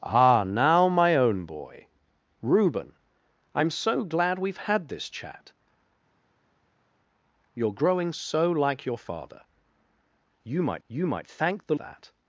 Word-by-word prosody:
Ah, 125 -1 +6
now 150 - +4
my 175 -2 +4
own 115 -10 +2
boy, 80 -2 -14 0.6
Reuben, - - +1 0.6
I'm 155 +2 +1
so 225 +8 -1
glad 175 0 0
we've 190 0 -5
had 210 -6 0
this - - -8
chat, - - -13 2.0
You're 115 -3 -1
growing 175 - 0
so 165 +2 -1
like 140 -2 0
your 120 -2 -4
father 85 -8 -12 1.0
You 155 +11 -3
might 155 - -4
You 145 +10 -4
might 155 - -4
thank 180 +6 -3
the 155 - +1
That. 150 - -9
155 Hz, 125 wpm, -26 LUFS, 120-175 Hz, 2.0 s, Ah